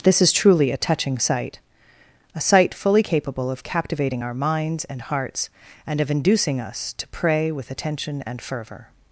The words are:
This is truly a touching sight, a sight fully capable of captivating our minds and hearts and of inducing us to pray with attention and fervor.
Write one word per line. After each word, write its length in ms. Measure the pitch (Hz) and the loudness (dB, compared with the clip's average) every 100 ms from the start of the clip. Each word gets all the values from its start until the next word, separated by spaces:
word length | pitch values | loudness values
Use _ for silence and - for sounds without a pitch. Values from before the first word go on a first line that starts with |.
This 180 | 185 185 | 6 6
is 100 | 175 | 4
truly 400 | - 202 170 135 | 6 6 6 4
a 60 | 127 | 0
touching 420 | - 160 139 127 | -2 0 0 -2
sight, 400 | - 127 123 - _ _ _ _ _ _ _ | 0 -2 -4 -12 _ _ _ _ _ _ _
a 80 | 160 | -4
sight 320 | - 202 185 | 2 4 2
fully 300 | - 202 208 | 0 2 2
capable 500 | 214 156 143 135 127 | 2 -2 -2 -4 -4
of 140 | 131 | -6
captivating 580 | - 170 - 147 139 123 | -4 -6 -4 -2 -2 -2
our 120 | 120 | -6
minds 500 | 123 147 160 156 160 | -4 -2 -2 -2 -6
and 180 | - 135 | -6 -10
hearts 480 | - 143 135 - - _ - - - | -4 -4 -4 -6 -10 _ -20 -16 -6
and 120 | 147 | -2
of 120 | 139 | 0
inducing 480 | 147 143 214 - 131 | 2 4 2 2 -2
us 340 | 107 - - - | -4 -10 -12 -10
to 100 | - | -12
pray 420 | - 170 156 160 | -2 0 2 0
with 220 | 151 123 | -4 -8
attention 500 | 135 156 151 - 143 | -6 -6 -4 -6 -6
and 160 | 123 123 | -8 -10
fervor. 500 | - 123 110 104 110 _ _ | -8 -8 -8 -16 -18 _ _